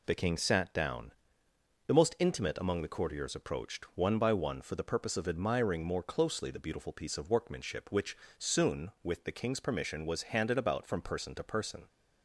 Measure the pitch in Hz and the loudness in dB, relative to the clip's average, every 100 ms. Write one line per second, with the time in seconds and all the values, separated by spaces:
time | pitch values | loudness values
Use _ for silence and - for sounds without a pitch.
0 | - 87 90 82 - 101 87 - 73 60 | 0 2 2 2 2 2 2 -2 -2 -4
1 | 57 _ _ _ _ _ _ _ - 143 | -10 _ _ _ _ _ _ _ 4 6
2 | 160 - 180 - 87 - 92 87 78 - | 6 4 2 2 -2 0 0 0 -2 -2
3 | 82 73 67 69 - 67 57 - - - | -2 -2 -6 -8 -4 -6 -4 -10 -10 2
4 | 92 110 110 104 73 67 - 82 - 117 | 2 4 4 4 0 -4 -6 -6 -2 -2
5 | - - 87 82 101 123 110 82 82 90 | 0 -2 -2 0 0 2 2 2 0 -2
6 | - - 160 - 67 65 78 - - - | -2 2 2 2 -4 -4 -6 -4 -8 -8
7 | 76 - 76 113 - 65 - - - 101 | -6 -6 2 2 2 -8 -6 -8 0 0
8 | - - - - - - 165 71 82 - | 0 -10 -18 -8 0 4 4 2 -6 -6
9 | 87 85 - - 120 131 - 98 - 78 | -4 -2 -4 -4 -4 -2 -2 -2 -2 -4
10 | 78 82 - 110 110 123 107 69 - 87 | -2 -4 0 0 2 2 2 -2 -2 -6
11 | - 78 - 69 - 107 - - - _ | -2 -6 -6 -10 -4 -4 -4 -10 -18 _
12 | _ _ | _ _